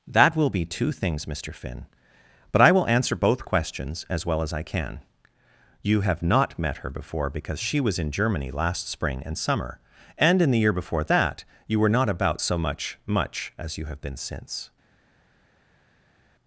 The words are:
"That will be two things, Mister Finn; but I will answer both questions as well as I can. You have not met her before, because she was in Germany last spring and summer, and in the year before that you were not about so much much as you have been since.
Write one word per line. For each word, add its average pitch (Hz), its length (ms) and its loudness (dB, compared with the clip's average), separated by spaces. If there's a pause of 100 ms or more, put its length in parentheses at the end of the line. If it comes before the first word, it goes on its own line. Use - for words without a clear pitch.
"That 135 280 6
will 156 140 4
be 92 160 0
two 131 260 -2
things, 80 360 -4
Mister 78 260 -8
Finn; 62 320 -10 (640)
but 107 100 6
I 139 100 10
will 185 160 4
answer 117 280 2
both 101 300 2
questions 78 640 -2
as 82 160 -2
well 80 160 0
as 78 100 -2
I 78 120 -4
can. 65 380 -6 (840)
You 104 180 2
have 98 200 0
not 107 380 2
met 78 180 -2
her - 120 -10
before, 73 400 -6
because 76 300 -8
she - 200 -2
was 107 200 0
in 78 120 -2
Germany 90 400 -2
last 82 380 -4
spring 67 360 -4
and 78 120 -6
summer, 104 420 -4 (380)
and 175 240 4
in 151 100 4
the 117 80 4
year 107 140 4
before 85 320 -2
that 143 400 0 (220)
you 110 120 2
were 107 100 4
not 117 200 2
about 90 320 0
so - 180 -2
much 76 500 -4
much - 520 -2
as - 180 -8
you 78 100 -6
have 76 140 -10
been 69 160 -8
since. - 540 -10 (1800)